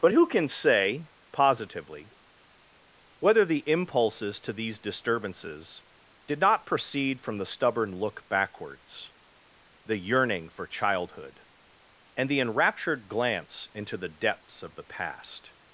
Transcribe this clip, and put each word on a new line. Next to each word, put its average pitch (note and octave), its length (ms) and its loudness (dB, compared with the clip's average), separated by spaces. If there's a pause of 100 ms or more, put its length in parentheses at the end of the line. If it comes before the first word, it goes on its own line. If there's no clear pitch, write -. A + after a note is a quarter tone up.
But F3+ 120 8
who E4 160 8
can F3 200 2
say B2 640 2 (240)
positively G2+ 800 0 (1040)
whether G#3 240 6
the D#3+ 260 0
impulses A#2 720 0
to - 140 -8
these A2 260 -6
disturbances G2 1040 -6 (420)
did D3 140 -4
not G3 260 4
proceed C#3 540 -2
from G#2+ 180 -6
the G2 80 -4
stubborn A2+ 480 0
look F#2+ 360 -6
backwards, - 840 -4 (760)
the G#2+ 120 0
yearning G2+ 500 0
for F2 180 -12
childhood, F2 760 -4 (720)
and C3 140 -2
the C#3 100 0
enraptured B2+ 720 0
glance G#2+ 640 -4
into G#2 240 -8
the F2+ 100 -8
depths - 560 -4
of E2 120 -16
the E2+ 80 -16
past - 680 -12 (220)